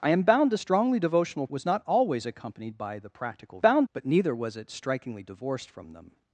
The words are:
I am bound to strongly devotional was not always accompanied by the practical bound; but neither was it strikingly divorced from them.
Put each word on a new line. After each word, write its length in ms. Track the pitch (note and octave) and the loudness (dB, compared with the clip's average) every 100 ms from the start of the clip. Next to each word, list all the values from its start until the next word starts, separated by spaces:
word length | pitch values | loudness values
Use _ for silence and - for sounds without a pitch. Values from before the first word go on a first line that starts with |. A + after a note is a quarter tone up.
I 80 | D3 | 4
am 140 | F3 | 4
bound 280 | F#3 A#3+ D4 | 6 6 4
to 60 | |
strongly 460 | G#3+ - F#3+ B3 B3 | 0 2 2 2 0
devotional 480 | E3+ E3+ E3+ - C3+ | 2 2 0 -4 -6
was 140 | C#3 | -4
not 180 | F3 G3+ - | -2 -2 0
always 380 | G#3+ B3 B2 | 0 2 -2
accompanied 540 | A#2 - A#2 G#2+ A2 A2 | -4 -10 -14 -10 -12 -10
by 200 | G#2 G#2+ | -10 -10
the 120 | G2+ | -14
practical 500 | - A#2+ G#2+ - F#2 | -10 -10 -10 -18 4
bound; 280 | - C#4+ C4+ | 4 6 0
but 120 | - | -2
neither 300 | C3 E3+ F3 | 2 2 2
was 220 | A#2+ A2+ A2 | -2 -4 -8
it 120 | A2 | -14
strikingly 540 | - C3+ C3 B2+ G#2+ | -10 -4 -4 -6 -12
divorced 460 | F#2+ F#2+ B2+ C3 - | -12 -10 -8 -8 -10
from 240 | - D#2+ | -18 -18
them. 180 | E2 E2+ _ _ | -18 -20 _ _